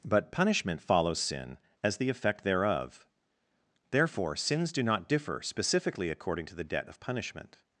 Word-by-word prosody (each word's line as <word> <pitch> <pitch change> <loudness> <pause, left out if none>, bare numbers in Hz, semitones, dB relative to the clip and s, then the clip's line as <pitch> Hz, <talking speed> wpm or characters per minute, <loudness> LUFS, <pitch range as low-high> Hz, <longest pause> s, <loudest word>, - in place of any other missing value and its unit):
But 105 -1 +2
punishment 180 - +2
follows 85 -1 +3
sin 65 -5 -3 0.3
as 105 0 +2
the 130 +3 0
effect 105 -5 0
thereof. 95 -10 0 0.8
Therefore 155 +5 +2
sins 160 +3 +1
do 135 -5 0
not 110 -6 +1
differ 150 0 0
specifically 140 - 0
according 75 - -4
to - - -14
the - - -5
debt - - -3
of - - -18
punishment. - - -7
105 Hz, 155 wpm, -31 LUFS, -, 0.8 s, follows